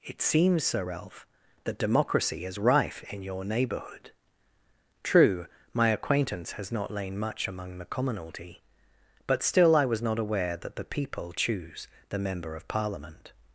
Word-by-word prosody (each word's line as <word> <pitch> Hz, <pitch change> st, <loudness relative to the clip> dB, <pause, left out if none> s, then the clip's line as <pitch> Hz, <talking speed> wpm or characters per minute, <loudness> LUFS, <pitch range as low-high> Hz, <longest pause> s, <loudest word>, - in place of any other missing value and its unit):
"It -, -, -10 dB
seems, 170 Hz, 0 st, +4 dB
Sir 95 Hz, -, +1 dB
Ralph, 90 Hz, -1 st, -9 dB, 0.4 s
that -, -, -4 dB
democracy 90 Hz, -, +2 dB
is 95 Hz, +2 st, -7 dB
rife 125 Hz, +8 st, +3 dB
in 100 Hz, -1 st, -8 dB
your 95 Hz, 0 st, -6 dB
neighbourhood. 110 Hz, +4 st, -3 dB, 0.9 s
True, 90 Hz, -2 st, +6 dB, 0.3 s
my 115 Hz, -1 st, +4 dB
acquaintance 120 Hz, -, 0 dB
has 100 Hz, -2 st, -8 dB
not 105 Hz, -2 st, -3 dB
lain 100 Hz, -2 st, -5 dB
much 110 Hz, -1 st, -3 dB
among 90 Hz, -1 st, -9 dB
the 90 Hz, -, -10 dB
commonalty, 90 Hz, -9 st, -6 dB, 0.7 s
but -, -, +2 dB
still 170 Hz, -3 st, +7 dB
I 145 Hz, -3 st, +5 dB
was 115 Hz, -2 st, -1 dB
not 115 Hz, -1 st, 0 dB
aware 100 Hz, -5 st, -1 dB
that -, -, -10 dB
the -, -, -5 dB
people 135 Hz, -11 st, -6 dB
choose 90 Hz, -3 st, -3 dB, 0.2 s
the 100 Hz, -, -3 dB
Member 90 Hz, -5 st, -4 dB
of 80 Hz, -, -13 dB
Parliament." 100 Hz, -8 st, -5 dB
100 Hz, 155 wpm, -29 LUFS, 90-115 Hz, 0.9 s, still